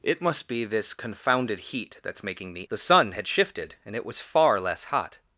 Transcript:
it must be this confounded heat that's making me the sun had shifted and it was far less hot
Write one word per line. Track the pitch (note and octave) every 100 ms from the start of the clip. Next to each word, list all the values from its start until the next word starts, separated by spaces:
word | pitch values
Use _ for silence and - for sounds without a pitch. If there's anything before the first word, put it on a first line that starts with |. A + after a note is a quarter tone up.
it | - E3
must | F3 D3+ -
be | A#2
this | A2 A2 G2+
confounded | - A2+ G2+ - B2+ B2 F#2+
heat | - B2+ G#2 -
that's | F#2 -
making | G2+ F2+ F#2
me | F2 F#2
the | G#2+
sun | - F3+ A#2
had | F2+ F#2+
shifted | - G3 - D#2 -
and | - A2
it | -
was | -
far | - D#3+ D#3 G#2
less | F#2 F2 -
hot | C#3 F#2 - _